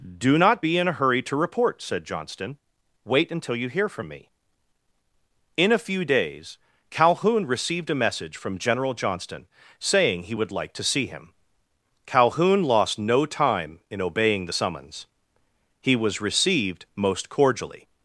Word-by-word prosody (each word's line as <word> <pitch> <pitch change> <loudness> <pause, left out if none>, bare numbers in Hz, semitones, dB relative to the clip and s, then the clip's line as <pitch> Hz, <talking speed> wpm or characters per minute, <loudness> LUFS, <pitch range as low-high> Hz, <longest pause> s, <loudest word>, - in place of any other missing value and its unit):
"Do 135 - +4
not 200 +3 +5
be 160 +2 +1
in 180 0 +2
a 180 - +2
hurry 130 -3 +2
to 135 - -5
report," 175 +10 0
said - - -6
Johnston. - - -9 0.5
"Wait 165 - +1
until 155 -8 -5
you 125 +1 -3
hear 200 +10 -1
from - - -10
me." 75 -2 -17 1.3
In 190 +8 +5
a 230 - +1
few 190 -2 -3
days 140 - -1 0.3
Calhoun 185 +7 +3
received 165 +6 -3
a 150 - -1
message 80 -8 -2
from 95 -2 -8
General 130 +4 0
Johnston 115 - -6 0.3
saying 85 0 +2
he 115 - -7
would 110 0 -4
like - - -6
to - - -9
see - - +1
him. - - -17 0.7
Calhoun 165 +10 +4
lost 115 -4 +2
no 120 +8 +2
time 85 - -1
in 105 -3 -9
obeying 95 +1 +1
the 90 - -7
summons. - - -5 0.7
He 130 -1 +3
was 110 -2 -2
received 100 - +1
most 100 -2 -2
cordially. 135 -3 0
130 Hz, 155 wpm, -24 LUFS, 110-170 Hz, 1.3 s, not